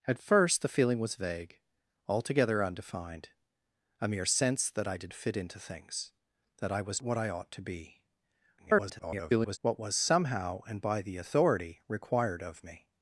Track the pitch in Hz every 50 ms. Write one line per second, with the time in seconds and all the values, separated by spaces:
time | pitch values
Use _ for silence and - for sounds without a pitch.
0 | _ - 123 - - - 208 208 180 170 - - - - - - 127 120 123 113
1 | 113 110 - - 95 87 85 85 85 - - _ _ _ _ _ _ _ _ _
2 | _ - 98 113 - - 143 143 123 110 110 104 101 92 90 92 - - - 92
3 | 85 85 82 82 - - _ _ _ _ _ _ _ _ _ _ _ _ _ _
4 | 113 104 104 95 90 - - - 135 127 131 139 - - _ 107 101 101 92 90
5 | 92 87 - - - 117 104 107 90 87 - 90 - - 92 78 - - - -
6 | - - _ _ _ _ _ _ _ _ _ _ 104 95 98 101 98 101 95 -
7 | - 120 120 113 110 107 90 87 90 _ - - 95 104 92 82 80 - _ _
8 | _ _ _ _ _ _ _ _ _ _ _ _ - - 220 202 - 95 - -
9 | - - 104 98 85 78 120 113 113 107 98 - - 117 113 - 110 107 101 -
10 | - - 160 175 175 135 127 101 92 90 90 95 - 110 107 98 - 104 107 107
11 | 92 104 92 90 87 - - 143 170 170 117 90 87 82 82 _ _ - 110 107
12 | - - 123 120 120 107 87 82 87 87 80 - - 80 82 - _ _ _ _